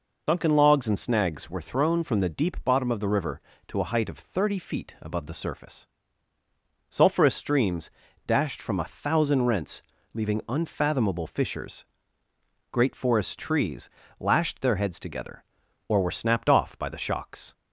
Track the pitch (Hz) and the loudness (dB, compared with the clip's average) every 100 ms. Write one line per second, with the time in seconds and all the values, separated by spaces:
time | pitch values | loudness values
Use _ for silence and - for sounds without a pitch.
0 | _ _ - 170 160 151 147 147 113 104 | _ _ -2 0 4 6 6 6 4 0
1 | - 113 92 78 - 87 - 127 156 170 | 2 2 2 -2 -6 -8 -4 0 0 0
2 | 165 107 92 78 170 - - 127 127 110 | 0 0 0 0 -2 0 0 2 0 -2
3 | 101 104 80 71 _ _ - 101 87 117 | 0 0 0 -6 _ _ -6 -4 0 0
4 | 95 80 - 185 208 202 - - - - | -2 -6 -6 -2 -2 -2 -4 -8 -8 -14
5 | 80 87 73 82 87 71 - - - _ | -6 -6 -4 -6 -6 -6 -14 -18 -18 _
6 | _ _ _ _ _ _ _ _ _ - | _ _ _ _ _ _ _ _ _ 4
7 | 170 - 147 - - 147 104 87 - _ | 4 6 2 2 0 2 2 0 -6 _
8 | _ _ - 117 147 - - 98 - - | _ _ -2 0 0 -6 -4 -2 -4 -6
9 | 147 160 147 139 123 101 76 - _ _ | -2 0 2 2 2 0 -2 -8 _ _
10 | _ 113 104 107 - 135 165 - 147 143 | _ -4 0 -2 -2 -4 -4 -2 0 2
11 | 104 87 80 - 127 80 52 - - _ | 0 0 -4 -2 -4 -4 -10 -14 -18 _
12 | _ _ _ _ _ _ _ 120 127 - | _ _ _ _ _ _ _ 0 0 2
13 | 127 117 - - - 156 95 62 - _ | 2 2 0 -6 -2 0 0 -4 -12 _
14 | - _ 98 131 170 - 131 95 101 - | -20 _ 0 0 0 -2 0 2 0 -2
15 | 87 67 - - _ _ _ _ _ 104 | -8 -8 -10 -14 _ _ _ _ _ 2
16 | 90 - 117 117 - 127 - - 73 - | 2 0 0 0 4 2 2 -8 -8 -6
17 | - - - - - _ _ | -4 -6 -6 -12 -14 _ _